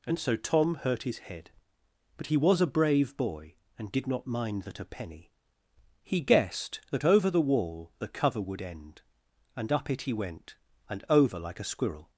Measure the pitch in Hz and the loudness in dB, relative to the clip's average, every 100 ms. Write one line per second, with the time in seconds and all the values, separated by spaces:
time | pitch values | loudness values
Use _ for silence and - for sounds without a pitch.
0 | - 165 - 113 - 160 160 160 131 120 | -2 -2 0 -2 2 4 4 0 -2 -2
1 | 127 - - 87 - - _ _ _ _ | -4 -6 -10 -12 -12 -20 _ _ _ _
2 | _ - - 151 156 180 175 160 156 143 | _ -12 0 4 4 4 2 2 4 4
3 | 135 - 120 78 78 _ _ - 107 131 | 2 0 -4 -4 -12 _ _ -10 -4 -2
4 | 123 127 127 120 113 104 - - 90 - | -2 -4 -2 -2 -2 -4 -6 -10 -12 -10
5 | 95 80 - _ _ _ _ _ _ _ | -10 -12 -20 _ _ _ _ _ _ _
6 | - 180 139 220 95 - - - _ 135 | -4 -4 4 2 2 -8 -10 -14 _ 0
7 | 151 202 185 175 143 135 85 82 80 _ | 4 4 4 2 2 2 0 -6 -14 _
8 | 107 - 139 117 95 95 92 82 76 - | -10 0 0 0 -6 -6 -8 -10 -16 -20
9 | _ _ _ _ _ - 110 143 - 131 | _ _ _ _ _ -8 -2 -2 -2 -4
10 | - 110 95 82 - - _ _ _ 98 | -2 -2 -4 -6 -16 -20 _ _ _ -8
11 | - 151 139 87 85 87 98 - 113 76 | 4 6 6 2 -8 -8 -8 -2 -4 -4
12 | 78 | -16